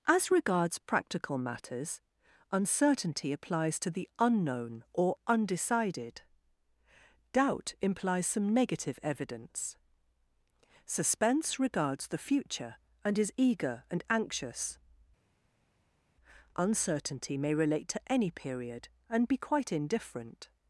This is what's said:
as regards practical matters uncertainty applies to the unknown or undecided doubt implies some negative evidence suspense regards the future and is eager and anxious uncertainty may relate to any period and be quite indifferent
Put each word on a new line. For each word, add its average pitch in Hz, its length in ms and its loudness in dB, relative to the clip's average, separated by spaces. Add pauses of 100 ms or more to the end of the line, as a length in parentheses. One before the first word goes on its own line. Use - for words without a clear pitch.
as 349 240 4
regards 180 480 4
practical - 580 -2
matters 123 640 -6 (500)
uncertainty 190 840 2
applies 160 460 -2
to 190 100 -4
the 170 180 -6 (100)
unknown 131 760 0
or 180 240 2 (100)
undecided 202 960 0 (1120)
doubt 262 480 0
implies 180 440 0
some 208 280 0
negative 226 480 0
evidence 131 760 -6 (1080)
suspense - 760 0
regards 165 480 0
the 165 100 -4
future - 600 -2 (260)
and 208 140 2
is 208 180 0
eager 170 540 2
and - 180 -4
anxious - 680 -4 (1800)
uncertainty 165 800 -2
may 147 200 2
relate 156 340 2
to - 160 -4
any 247 240 2
period 123 600 -8 (200)
and 233 180 2
be 269 120 0
quite 294 340 0
indifferent 147 760 -4 (180)